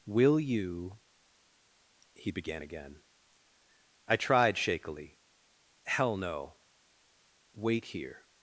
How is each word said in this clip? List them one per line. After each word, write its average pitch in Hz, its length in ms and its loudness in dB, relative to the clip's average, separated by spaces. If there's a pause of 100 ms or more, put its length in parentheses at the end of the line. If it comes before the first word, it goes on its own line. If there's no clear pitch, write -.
"Will 127 340 6
you" 98 600 -4 (1160)
he - 160 -4
began 80 320 -8
again. 73 420 -14 (1040)
I 113 100 4
tried 120 400 4
shakily, 76 640 -4 (680)
"Hell, 120 320 0
no. 82 380 -6 (960)
Wait 113 320 -2
here." 67 440 -10 (140)